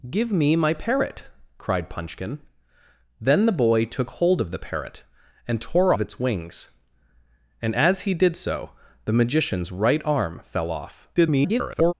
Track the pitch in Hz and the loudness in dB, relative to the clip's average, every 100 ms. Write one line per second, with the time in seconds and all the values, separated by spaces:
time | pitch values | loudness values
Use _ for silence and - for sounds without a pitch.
0 | 123 175 233 190 147 160 156 165 - 269 | -2 -2 0 2 4 4 2 0 -2 0
1 | - - - - - _ - 92 85 - | -2 -6 -18 -20 -20 _ -2 -2 -2 -8
2 | 82 - 92 147 - _ _ _ _ _ | -10 -8 -8 -8 -12 _ _ _ _ _
3 | _ _ 110 160 226 170 117 113 113 - | _ _ 2 4 2 2 4 4 2 -2
4 | 123 - 175 185 90 87 - 80 65 - | -6 0 2 2 0 -6 -6 -6 -6 -14
5 | - _ _ _ - 117 - 180 185 117 | -20 _ _ _ -4 -4 0 2 4 2
6 | 107 - 127 98 82 - - _ _ _ | 0 -2 -2 -2 -6 -12 -16 _ _ _
7 | _ _ _ _ _ _ 110 113 156 190 | _ _ _ _ _ _ -4 2 2 0
8 | 196 170 185 156 - 78 - - - _ | -2 2 2 2 -4 -4 -8 -18 -20 _
9 | - 113 120 151 151 90 87 90 110 151 | 0 2 4 2 0 -2 -4 0 0 2
10 | - 143 90 80 - 95 85 78 71 - | 0 -2 -2 -6 -6 -4 -2 -4 -8 -18
11 | _ - 165 139 143 233 62 - 170 | _ 0 2 4 2 0 -4 0 2